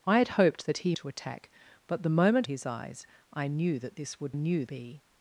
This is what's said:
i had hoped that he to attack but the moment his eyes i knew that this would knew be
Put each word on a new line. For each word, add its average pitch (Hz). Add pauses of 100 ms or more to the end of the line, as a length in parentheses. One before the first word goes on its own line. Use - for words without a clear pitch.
i 202
had 240
hoped -
that 151
he 175
to 156
attack - (380)
but 170
the 160
moment 202
his 139
eyes 120 (260)
i 143
knew 151
that 120
this -
would 143
knew 151
be 127 (200)